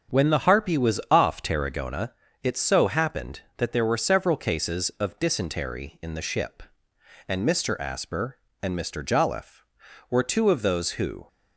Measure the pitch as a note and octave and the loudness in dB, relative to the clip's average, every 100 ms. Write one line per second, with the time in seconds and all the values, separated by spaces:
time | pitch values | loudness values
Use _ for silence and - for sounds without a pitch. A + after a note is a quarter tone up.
0 | _ C3 D3 D3+ - G#3 G#3 D#3 A#2+ G2+ | _ 2 4 4 4 4 4 2 2 0
1 | - E3 G#2 - - D2+ C#2 C2+ C2 C#2+ | 4 6 6 0 -2 -2 -2 -4 -6 -4
2 | A#2 _ _ _ B2+ - - F#3+ G#2 A#2 | -6 _ _ _ -4 -2 2 4 4 2
3 | D#3+ - B1 C#2 _ - A#2+ A#2+ A2+ A2+ | -2 -4 -8 -12 _ -4 -2 0 0 0
4 | - F#3+ F#3 D3+ - E2 - F2 F2+ _ | 2 2 2 0 0 -2 -2 -4 -4 _
5 | G2+ - E3+ - E2+ - C2+ B1 C#2 _ | -6 -2 -2 -2 -4 -4 -6 -8 -12 _
6 | E2 D#2+ - - - - - _ _ _ | -8 -6 -4 -4 -4 -8 -20 _ _ _
7 | _ - - F#2 A#2 F3+ - G#2 C#2 C2 | _ -20 -6 0 0 0 -2 -4 -4 -8
8 | - E2+ B2 - _ _ F#2+ F2+ D#2+ D#2+ | -6 -6 -6 -8 _ _ -4 -4 -6 -8
9 | C#2 B2 D#3+ A1 - _ _ _ - - | -2 0 0 -4 -10 _ _ _ -20 -20
10 | _ B2 - A3 A3 D3 G#2 F2 E2+ - | _ 0 0 2 2 4 2 0 -2 -2
11 | E2+ G1+ - _ _ | -4 -4 -16 _ _